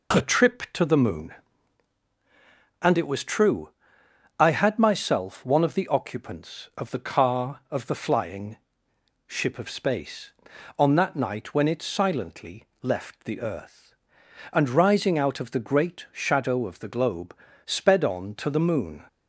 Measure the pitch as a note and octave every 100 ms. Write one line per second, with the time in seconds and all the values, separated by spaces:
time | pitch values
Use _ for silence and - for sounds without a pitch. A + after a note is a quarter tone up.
0 | _ - - - A#3+ - - - D#3+ D3+
1 | A#2 D#2+ D#2+ - _ _ _ _ _ _
2 | _ _ _ _ _ _ _ _ F3 E3+
3 | D3 C3+ - - G#3+ G2+ D2+ _ _ _
4 | _ _ _ - D#3 D3 G3+ G#3 A3 G3
5 | - A2+ F#2 - B2+ D3 E3 F#3+ F3 C#3+
6 | - B2 - E2+ - - - - B2 -
7 | - - C3 B2 B2+ C#3+ _ C#3+ - D#3
8 | - B2+ F2 G2 G#2 A2 _ _ _ _
9 | _ _ _ - - - G#2+ - C#3 A2
10 | - - - _ - - - - C#3+ D3+
11 | F#3 D#3 G#2+ G#2+ - D3 D3 E3 - -
12 | G3 D3 E2+ - - G#2 _ _ B2 A2+
13 | - _ - A2 A2+ F2+ - - _ _
14 | _ _ _ - - - C#3 C3 F#3+ G#3
15 | G3 D#3+ C#3 - C3 C3 A2 C#3 E3+ -
16 | - - - C#3+ C3 B2+ G#2+ - G#2+ A#2
17 | B2+ E2+ - - - _ - - - F#3+
18 | C#3 F2+ G2 G#2+ D3+ D3 E3+ D#3+ E2+ D2+
19 | - _